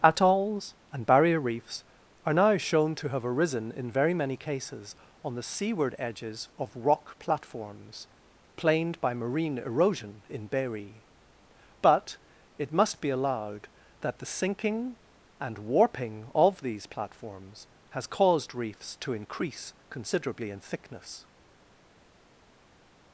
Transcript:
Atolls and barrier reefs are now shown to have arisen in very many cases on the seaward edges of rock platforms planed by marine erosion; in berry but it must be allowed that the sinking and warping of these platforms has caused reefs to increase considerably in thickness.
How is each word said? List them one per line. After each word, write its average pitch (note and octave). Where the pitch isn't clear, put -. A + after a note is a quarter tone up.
Atolls G3
and B2+
barrier D#3+
reefs A#2
are D#3
now G3+
shown D#3
to D3
have B2
arisen B2
in B2
very C#3+
many C#3
cases B2
on B2+
the A#2+
seaward F#3+
edges A2+
of B2+
rock C3+
platforms G#2+
planed E3
by B2+
marine C3
erosion; A#2+
in G#2+
berry A2
but -
it D3
must F#3+
be D3+
allowed B2
that C3+
the C3
sinking A3
and A#2+
warping A2+
of F3+
these A2+
platforms G2+
has -
caused F3+
reefs A#2
to -
increase A2+
considerably A#2+
in G2
thickness. -